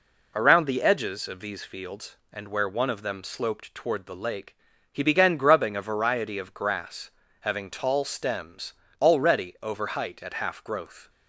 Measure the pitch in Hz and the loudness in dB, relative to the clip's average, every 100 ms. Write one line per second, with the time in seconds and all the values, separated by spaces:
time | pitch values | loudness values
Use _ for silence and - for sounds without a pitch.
0 | _ _ _ 110 123 170 147 127 175 185 | _ _ _ 2 6 8 6 2 2 2
1 | 107 101 - 92 107 98 - 95 90 104 | 0 -6 -8 -8 -8 -8 -10 -10 -8 -10
2 | - - _ 107 104 104 101 104 131 104 | -12 -18 _ -14 -6 -2 -2 0 -2 0
3 | 104 98 92 - 113 107 - - 120 104 | -4 -6 -8 -4 -2 -2 -10 -10 -4 -4
4 | 92 92 113 101 - _ _ _ _ - | -6 -8 -6 -6 -12 _ _ _ _ -2
5 | 139 151 185 160 135 156 113 101 101 107 | 2 4 4 4 6 6 4 -2 -4 0
6 | 113 123 107 98 92 - 101 95 85 - | 0 0 -4 -6 -8 -4 -2 -2 -6 -14
7 | - _ _ _ 107 101 95 - 131 143 | -16 _ _ _ -4 -4 -6 -4 0 0
8 | 139 - 135 104 82 85 - _ _ _ | -2 -4 -4 -4 -8 -14 -16 _ _ _
9 | 156 151 156 127 90 - 110 104 104 - | 4 6 4 2 -2 -8 -6 -4 -4 -4
10 | 117 - 92 - 101 - - 104 82 - | -6 -8 -10 -4 -6 -6 -8 -6 -8 -16
11 | - _ | -20 _